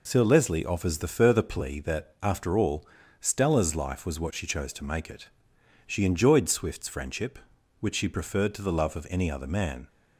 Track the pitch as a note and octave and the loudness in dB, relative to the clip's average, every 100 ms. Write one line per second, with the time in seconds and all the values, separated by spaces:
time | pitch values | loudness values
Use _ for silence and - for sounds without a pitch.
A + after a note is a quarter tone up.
0 | - C3 A2 D#3 C3+ E2 - F2 F2+ D#2 | 2 2 6 6 4 -2 -2 -2 -2 -2
1 | F2 - A#2 A2+ - - C2+ C#2+ D2+ D#2 | -4 4 6 6 0 -6 -6 -6 -4 -4
2 | - _ G#2 F#2+ F2 G2+ F2 D2+ - - | -6 _ -4 -2 0 2 2 -2 -10 -20
3 | - _ - - C#3+ D3 E2+ D#2+ C#2 - | -20 _ -4 2 4 4 2 -2 -4 -6
4 | F#2 D#2 E2 - E2 E2 C#2+ - C#2+ D#2+ | -8 -6 -6 -6 -6 -6 -6 -8 -6 -6
5 | - - - _ _ _ _ _ - - | -6 -16 -20 _ _ _ _ _ -8 0
6 | G2 F2 B2 D3+ E2 - D#2+ - - - | 2 4 6 6 4 -2 -4 -8 -10 -10
7 | C2 - A#2+ - _ _ _ _ G#2+ - | -8 -6 -8 -8 _ _ _ _ -4 -2
8 | F#2+ - - G2+ G#2 G#2 G2 E2 D#2 E2 | -2 -4 -2 0 0 -2 -2 0 0 -2
9 | - F2+ F2 C#2 C2+ G2 F2 B1+ - _ | -4 -2 -2 -2 -4 -2 -2 -6 -14 _
10 | _ | _